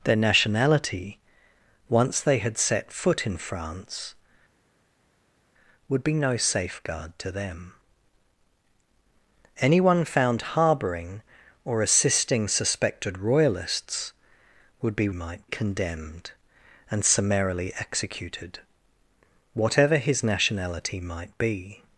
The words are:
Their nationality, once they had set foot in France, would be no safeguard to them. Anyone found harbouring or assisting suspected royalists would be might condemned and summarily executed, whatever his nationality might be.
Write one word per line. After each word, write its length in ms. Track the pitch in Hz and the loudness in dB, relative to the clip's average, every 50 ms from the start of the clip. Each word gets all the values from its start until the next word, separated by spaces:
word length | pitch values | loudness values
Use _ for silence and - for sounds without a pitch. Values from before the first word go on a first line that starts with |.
| - | 2
Their 120 | - 117 | 2 2
nationality, 1040 | 107 110 107 101 - - 110 104 110 127 147 156 139 - - - 90 90 101 - _ _ _ _ _ _ _ _ _ _ _ _ _ _ | 4 4 4 4 4 2 2 2 2 4 4 4 4 2 -2 -6 -6 -8 -10 -14 _ _ _ _ _ _ _ _ _ _ _ _ _ _
once 340 | _ 117 113 123 - - - | _ 4 4 4 2 0 -2
they 180 | - 151 139 117 | 2 2 2 2
had 180 | - 117 110 | 0 -2 -2
set 340 | - - - 117 101 - - | -2 0 0 0 -2 -2 -8
foot 360 | - - - 185 165 - - | -14 -2 0 0 0 0 -2
in 100 | 113 92 | -4 -4
France, 800 | 82 - - 98 87 80 80 82 92 - - - - - - - _ _ _ _ _ _ _ _ _ _ _ _ _ _ _ _ _ _ _ _ _ _ _ _ _ _ _ _ _ _ _ _ _ _ | -6 -8 -8 -8 -8 -8 -8 -10 -12 -12 -12 -12 -12 -12 -14 -16 _ _ _ _ _ _ _ _ _ _ _ _ _ _ _ _ _ _ _ _ _ _ _ _ _ _ _ _ _ _ _ _ _ _
would 160 | - 135 131 - | -2 -2 0 2
be 100 | 156 156 | 0 2
no 240 | 156 143 131 123 | 2 2 2 0
safeguard 800 | 113 - - - 107 92 90 - - _ - 82 76 80 82 - | 0 0 0 0 -2 -2 -4 -8 -10 _ -8 -8 -6 -8 -12 -14
to 140 | - - 92 | -10 -10 -6
them. 420 | 90 98 101 95 82 82 90 90 - _ _ _ _ _ _ _ _ _ _ _ _ _ _ _ _ _ _ _ _ _ _ _ _ _ _ _ _ _ _ _ _ _ _ _ _ - | -6 -6 -6 -6 -8 -12 -14 -18 -20 _ _ _ _ _ _ _ _ _ _ _ _ _ _ _ _ _ _ _ _ _ _ _ _ _ _ _ _ _ _ _ _ _ _ _ _ 0
Anyone 460 | 131 131 165 180 185 185 175 175 156 | 4 4 6 6 6 6 6 4 2
found 480 | - - 147 127 123 120 110 - - - | 2 2 2 4 4 2 0 -2 -2 2
harbouring 680 | 156 165 160 156 139 - 92 87 85 85 87 95 107 _ _ - - - - _ _ _ | 4 4 4 4 2 0 -4 -4 -6 -8 -10 -12 -14 _ _ -20 -20 -20 -20 _ _ _
or 160 | - 117 110 | -2 0 0
assisting 680 | 107 - - - - 139 - - - - 139 113 107 | 2 4 4 4 4 4 2 0 0 0 0 0 0
suspected 680 | 98 - - 107 - - - 120 104 - _ - 104 90 | 0 -2 -2 -2 -2 0 0 0 -2 0 _ -8 -8 -6
royalists 960 | 92 98 110 127 156 156 135 95 90 87 - - - - - - - - - _ _ _ _ _ _ _ _ _ _ _ _ _ _ | -4 0 2 4 4 4 4 2 0 -4 -6 -6 -6 -6 -8 -10 -8 -8 -10 _ _ _ _ _ _ _ _ _ _ _ _ _ _
would 140 | - 113 104 | -4 -2 0
be 140 | 113 107 101 | 0 0 0
might 360 | 92 87 85 82 85 - _ | -2 -6 -8 -8 -10 -12 _
condemned 880 | _ - - 117 101 95 95 95 85 85 78 78 78 80 87 _ - - _ _ _ _ _ _ - - _ _ _ | _ -6 -4 -4 -4 -2 -2 -4 -4 -4 -8 -10 -12 -14 -14 _ -18 -18 _ _ _ _ _ _ -20 -20 _ _ _
and 140 | 110 104 101 | -4 -2 0
summarily 680 | - - - 101 101 101 98 98 95 90 90 92 92 - - | 2 2 2 2 2 2 2 2 0 -2 -4 -6 -6 -6 -10
executed, 800 | - _ - - - 98 - - 87 85 - - 85 87 - - - _ _ _ _ _ _ _ _ _ _ _ _ _ _ _ _ _ _ | -10 _ -6 -6 -6 -6 -8 -12 -12 -12 -12 -14 -14 -16 -16 -20 -20 _ _ _ _ _ _ _ _ _ _ _ _ _ _ _ _ _ _
whatever 420 | 113 110 113 - - 143 147 160 | 0 0 4 6 4 6 6 4
his 260 | 143 - 147 135 - | 2 2 0 -2 0
nationality 760 | - 110 101 95 - - 110 98 92 90 87 80 _ - - 92 | 0 0 0 0 0 -2 -2 -4 -4 -6 -6 -6 _ -8 -8 -6
might 360 | 87 87 85 82 87 - _ _ | -8 -8 -10 -10 -12 -14 _ _
be. 440 | 117 113 107 95 90 98 107 - _ _ _ | -2 -2 -2 -4 -8 -14 -18 -20 _ _ _